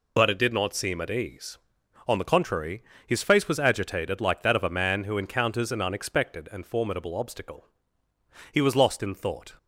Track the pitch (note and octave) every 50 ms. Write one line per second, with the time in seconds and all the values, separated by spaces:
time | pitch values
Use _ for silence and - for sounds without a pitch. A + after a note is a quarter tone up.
0 | _ _ _ A2+ A2 G#2 G2+ F2+ A#2+ A#2+ A2+ G#2 G#2 G2+ - - - F#2+ F2+ E2+
1 | E2+ E2 G2+ B2 G#2+ D2 - - - - - _ _ _ _ _ _ _ _ -
2 | - - A2+ F#2+ F#2 - - F#3 F3 - - E2 D#2 E2 F#2 A#2 _ _ - -
3 | _ _ A#2+ A2 - - G3+ G#3 - - D#3 D#3 C#3+ C3 A#2 - F#2+ - - F2+
4 | E2 E2 F#2+ - G#2+ F#2 F2 - - A2 A#2+ G#2+ - E2+ E2+ F2+ F#2 F#2+ F#2+ G2+
5 | G2 G#2 G#2+ G2+ F#2+ - - B2+ A#2+ A2+ G#2+ A#2+ A#2 - A#2+ G#2+ F#2+ F#2 F#2+ G2+
6 | - - - D3+ B2 - - E2+ D2+ - G#2+ F#2+ F2+ - - A#2 A#2 G#2 F#2 E2+
7 | - F2 E2 G2+ B2+ A#2+ - - - - D2+ - _ _ _ _ _ _ _ _
8 | _ _ _ _ _ _ _ - - - - D3 C#3+ C3+ A#2 C3+ C3 A#2+ - -
9 | A2 G2 F#2+ - - G2 D#2 B1 - - - _ _